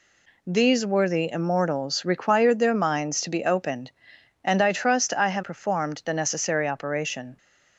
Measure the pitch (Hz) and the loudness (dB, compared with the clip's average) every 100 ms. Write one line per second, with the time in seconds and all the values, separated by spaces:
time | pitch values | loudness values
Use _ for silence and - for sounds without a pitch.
0 | _ _ _ _ - 185 247 247 214 196 | _ _ _ _ -2 2 4 4 2 2
1 | 190 170 165 170 170 180 175 139 135 - | 2 0 -2 -2 0 2 2 0 -4 -4
2 | 175 175 - 214 233 226 233 226 165 151 | -2 -2 2 4 4 4 2 2 0 0
3 | 151 147 - 165 160 185 160 123 127 _ | -2 -4 -4 -2 0 0 -2 -8 -10 _
4 | - - _ _ - 190 202 202 247 254 | -20 -20 _ _ 0 4 2 2 0 2
5 | - - 196 196 185 165 - 180 151 151 | 0 0 0 -2 -6 -8 -4 -2 -2 -4
6 | - 160 156 156 - 156 147 139 143 147 | -4 -2 -2 -4 -2 -2 -2 -4 -4 -4
7 | 156 135 123 135 _ _ _ | -4 -8 -12 -18 _ _ _